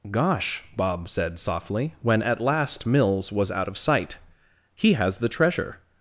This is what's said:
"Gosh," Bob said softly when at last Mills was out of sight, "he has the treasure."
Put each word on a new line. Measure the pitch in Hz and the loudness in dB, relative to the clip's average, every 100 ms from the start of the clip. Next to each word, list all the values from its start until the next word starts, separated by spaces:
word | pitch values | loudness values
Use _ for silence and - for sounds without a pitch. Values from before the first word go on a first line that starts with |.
| 104 | -2
"Gosh," | 113 170 123 - - - | 0 2 0 -2 -6 -8
Bob | - 95 87 85 | -2 -2 -2 -4
said | - 85 87 | -4 -4 -4
softly | - 85 - 101 151 - | -4 -4 -4 -4 -4 -4
when | 117 110 | 2 2
at | 113 117 | 2 0
last | 120 156 139 - 113 | 0 0 -2 -2 2
Mills | 135 104 98 - | 4 4 2 -2
was | 104 95 | 0 0
out | 92 92 | -2 -4
of | 98 | -2
sight, | - 135 90 - - _ _ _ _ | 0 0 -2 -12 -16 _ _ _ _
"he | - 117 | 0 2
has | 135 95 98 | 4 2 0
the | 113 | -4
treasure." | - 160 - - - _ _ | 2 0 2 -6 -12 _ _